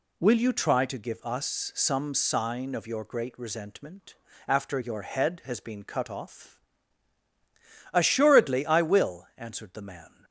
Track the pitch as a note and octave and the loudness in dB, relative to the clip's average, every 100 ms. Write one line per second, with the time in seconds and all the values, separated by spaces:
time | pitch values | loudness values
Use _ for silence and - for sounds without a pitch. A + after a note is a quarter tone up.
0 | _ _ F3+ A#3 B3 - E3 B2+ C3 B2+ | _ _ 4 4 2 0 2 2 2 -4
1 | A#2 A2 A#2+ B2+ - - - - - C3+ | -6 -6 -4 -4 -4 -6 -8 -4 -2 0
2 | D3 C#3 - B2+ A2+ A#2+ C3 B2+ A2+ A2 | -2 -2 0 0 -2 -4 -6 -6 -6 -8
3 | G#2+ A#2+ B2 - A#2 G#2+ G#2 - D3+ F#3+ | -4 -6 -6 -8 -8 -8 -10 -12 -16 -16
4 | - - _ - - C#3 - C3+ A#2+ G#2+ | -20 -20 _ -16 0 0 0 -4 -4 -6
5 | F#2+ C3+ D3 F3 C3+ A#2+ - G#2 G2 C3+ | -4 0 0 -2 -8 -8 -8 -10 -6 -6
6 | A#2+ G#2 E3 - - _ _ _ _ _ | -4 -8 -10 -16 -20 _ _ _ _ _
7 | _ _ _ _ _ _ _ - - F3 | _ _ _ _ _ _ _ -20 -2 0
8 | E3 - D4 C#4 E3 C3 D3 E3 D#3+ G3 | 2 4 8 8 6 -2 2 2 4 4
9 | A2 F2 - - A#2 - G#2 - G2+ F2+ | 2 -4 -16 -14 -12 -10 -12 -12 -12 -14
10 | D#2+ _ _ | -18 _ _